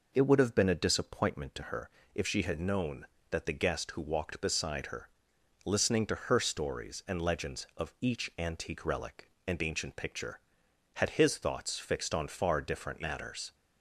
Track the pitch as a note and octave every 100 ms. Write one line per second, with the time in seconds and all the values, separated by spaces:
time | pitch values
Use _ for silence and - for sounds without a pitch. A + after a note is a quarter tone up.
0 | _ B2+ C3+ C3+ B2 A2+ F#2+ E2 F#2 -
1 | - - G#2 - C#2 - - A#1 - _
2 | _ - F#2+ G#2+ F2 D#2+ F#2 G2 D#2+ C#2
3 | - _ _ E2+ - D2 F#2 D#2 - -
4 | D2 D#2 D#2 - G2 - D#2+ C#2 - A#1+
5 | - _ _ _ _ _ - G2+ - A2
6 | G#2+ - - A#2+ - - C#2+ B1 G#1 -
7 | - F2+ E2+ E2 D2 B1+ - - E2+ _
8 | B2+ A#2 - - E2+ E2+ - - E2 C#2
9 | A#1 - - _ - F2 D#2+ D#2+ E2 -
10 | - - - - _ _ _ _ _ -
11 | E2+ - D3+ - D#2 C2 - - - -
12 | - E2+ C#2+ - F#2 D2+ C#2 D#2+ - C2
13 | D#2+ C#2+ - - - _ _ _